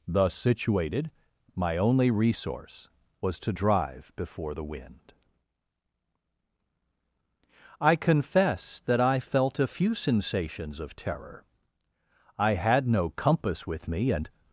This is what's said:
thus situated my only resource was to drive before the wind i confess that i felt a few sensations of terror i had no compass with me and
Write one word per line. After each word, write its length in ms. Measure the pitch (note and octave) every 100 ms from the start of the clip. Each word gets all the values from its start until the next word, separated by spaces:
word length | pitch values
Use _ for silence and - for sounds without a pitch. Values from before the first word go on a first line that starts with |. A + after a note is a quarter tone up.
| -
thus 260 | F#2+ F#2
situated 760 | - B2 A#2+ - G2 D#2+ A2+ D#3+ _ _ _ _
my 220 | - F2 E2+
only 320 | G#2+ C3 B2+
resource 800 | G#2 A2+ - - A#1+ - - - _ _ _
was 180 | F#2+ F2
to 120 | -
drive 600 | F2+ G#2 G2 C#2+ C2 -
before 400 | - F2 - D#2
the 80 | D2+
wind 500 | D2+ D2 - - - _ _ _ _ _ _ _ _ _ _ _ _ _ _ _ _ _ _ _ _ _ _ _ _ _ - -
i 140 | D3+
confess 880 | E3 - D3+ - F#3 F#3 E2+ - -
that 160 | - A#2+
i 180 | B2 C3
felt 400 | - C3+ C3 -
a 80 | C3+
few 280 | - F#3+
sensations 840 | A3+ - A2+ - G2 E2 - D#2 D2
of 160 | D2+
terror 500 | - - E2 - - _ _ _ _ _ _ _ _ _ -
i 180 | G#2+
had 320 | F#2+ G#2 C3 B2+
no 220 | A2 E2+
compass 580 | - - D#3+ G#2 E2 -
with 200 | D#2+ -
me 240 | E2+ B2+
and 180 | F2 D#2+ _ _